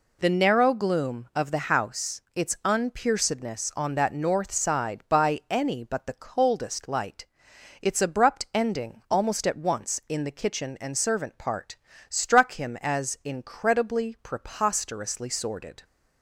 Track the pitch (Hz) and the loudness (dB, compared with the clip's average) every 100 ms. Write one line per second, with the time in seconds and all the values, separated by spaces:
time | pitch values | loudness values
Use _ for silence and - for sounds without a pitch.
0 | _ _ 175 180 190 220 254 233 202 175 | _ _ 0 4 6 6 6 4 2 2
1 | 131 120 120 147 139 151 - 147 107 - | 0 -4 -6 -4 -2 -2 2 2 2 -6
2 | - - _ - 165 - 196 220 240 - | -8 -10 _ -4 -4 -2 0 0 -2 -2
3 | 240 214 - 135 123 113 - - 147 143 | 0 0 0 -2 -6 -8 -8 -4 -2 0
4 | 143 147 160 190 196 - - 147 117 104 | 0 0 0 0 0 -4 0 0 -2 -6
5 | _ 156 151 151 _ 233 285 135 117 135 | _ 4 4 0 _ -2 -2 -4 -6 -6
6 | - - - - 254 214 104 - - 131 | -6 -14 -8 2 2 2 -4 -8 -4 -4
7 | 101 - - _ _ - - - 190 - | -6 -12 -20 _ _ -20 -20 -4 -2 0
8 | 180 180 247 - - 214 226 160 113 - | 0 4 4 2 -4 -2 0 -2 -8 -14
9 | _ 180 220 208 175 135 170 131 107 - | _ 0 0 0 -2 0 -2 -2 -4 -8
10 | _ 151 143 139 208 - 135 135 135 139 | _ -4 -4 -2 -4 -4 -8 -8 -6 -2
11 | 226 220 143 _ - 107 - - _ - | 0 -2 -4 _ -4 -4 -6 -20 _ -20
12 | - - - 240 247 - 131 117 147 143 | -8 -6 6 6 6 -2 -8 -4 -2 -2
13 | 135 - 143 131 - - 220 233 226 233 | -2 -8 -8 -10 -10 -2 2 2 2 -2
14 | 226 226 - 123 - - 214 202 - 110 | -4 -10 -10 -10 -10 -2 0 0 -6 -8
15 | 104 - 123 - 113 101 80 - _ _ | -8 -6 -6 -4 -4 -6 -12 -18 _ _
16 | _ _ | _ _